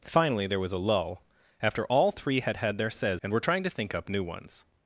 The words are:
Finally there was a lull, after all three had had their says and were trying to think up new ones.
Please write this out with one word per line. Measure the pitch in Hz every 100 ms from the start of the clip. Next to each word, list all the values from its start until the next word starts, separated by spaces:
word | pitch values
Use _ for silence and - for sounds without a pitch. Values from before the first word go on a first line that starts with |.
Finally | - 165 160 110 98
there | 98
was | 92
a | 92
lull, | 101 101 85 90 _ _ _ _
after | 110 - -
all | 127 190
three | - 143 131
had | 117 104
had | 110 101
their | 110
says | - 110 90
and | 98
were | 113
trying | - 185
to | 185
think | - 104
up | 87 -
new | 98
ones. | 87 87 - - _ _